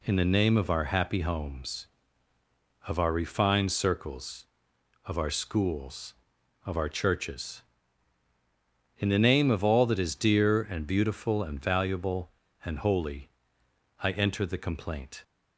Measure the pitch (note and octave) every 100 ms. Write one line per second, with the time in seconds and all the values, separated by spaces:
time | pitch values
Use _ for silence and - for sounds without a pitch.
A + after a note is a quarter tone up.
0 | - F#2+ F2+ G2 A2 A2+ F#2 E2 D2+ F#2+
1 | F2+ G2 E2 E2 D2 C2+ C2 - - _
2 | _ _ _ _ _ _ _ _ - F2
3 | E2+ E2 E2 - G2 G2+ F#2+ - F#2+ F2+
4 | - C#2 - - - _ _ _ _ _
5 | - F2 D#2 - - A2 F#2 D2+ C2+ -
6 | - _ _ _ _ _ - E2 D#2 -
7 | G2+ F2+ - C#2 - - _ _ _ _
8 | _ _ _ _ _ _ _ _ _ _
9 | G#2 G2+ A#2 C#3 C#3+ G#2 G#2 A#2 A#2+ G2
10 | E2+ - A2 G#2 G#2 G#2+ G#2+ F2 D2+ F#2+
11 | G#2+ G#2 - G#2+ E2 D2 G2 F#2 F#2+ F#2+
12 | F#2 F#2 F2+ _ _ _ - D2+ G#2 F#2+
13 | D2+ C#2+ - _ _ _ _ _ _ _
14 | F#2+ F#2+ G2+ - F#2 F2+ - D#2+ - D2+
15 | C#2 - - _ _